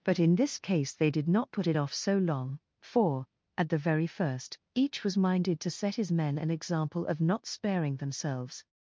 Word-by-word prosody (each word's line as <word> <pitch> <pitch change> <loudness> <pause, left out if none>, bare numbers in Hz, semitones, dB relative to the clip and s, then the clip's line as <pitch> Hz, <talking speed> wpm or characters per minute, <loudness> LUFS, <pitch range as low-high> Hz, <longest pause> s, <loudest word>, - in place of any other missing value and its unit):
But 185 -1 +2
in 170 +1 +7
this 275 +8 +2
case 155 -8 -1
they 155 -1 +3
did 155 0 -1
not 210 +8 +2
put 195 -4 -2
it 160 -2 +3
off 145 -2 0
so 195 0 +2
long, 140 -6 -1 0.2
for, 150 - +1 0.3
at 180 -2 0
the 165 - +2
very 160 +1 +2
first, 140 -8 -4 0.2
each 275 0 +1
was 200 -2 0
minded 185 -3 +2
to 175 - -2
set 200 +5 -2
his 210 -5 -2
men 155 -4 +1
an 160 +1 -2
example 165 0 -2
of 170 -2 -2
not 180 +7 +1
sparing 175 -10 -1
themselves. 135 -2 -5
165 Hz, 205 wpm, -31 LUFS, 150-190 Hz, 0.3 s, in